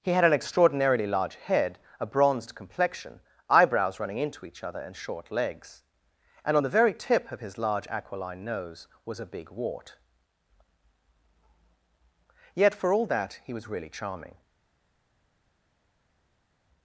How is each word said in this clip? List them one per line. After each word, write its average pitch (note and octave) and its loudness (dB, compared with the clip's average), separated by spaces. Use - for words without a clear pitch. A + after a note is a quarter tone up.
He F3+ 0
had F3+ 6
an E3 8
extraordinarily C3+ 4
large F#2+ -2
head, G2+ -2
a B2 -4
bronzed C3+ 0
complexion, A2 -6
eyebrows B2 6
running G2+ -4
into C#3+ -6
each - -14
other, F2+ -8
and F2+ -10
short - -10
legs; G#2+ -6
and D3+ 2
on D3 6
the C3 -2
very G#3+ 4
tip - 0
of A2+ -10
his G2+ -10
large G#2+ -2
aquiline F#2+ -8
nose F#2+ -8
was A2+ -8
a G#2+ -8
big F2 -12
wart. G2+ -8
Yet, G3 4
for F#3 2
all A3 2
that, G#2+ -2
he B2 -8
was A2 -8
really F2 -6
charming. F#2+ -10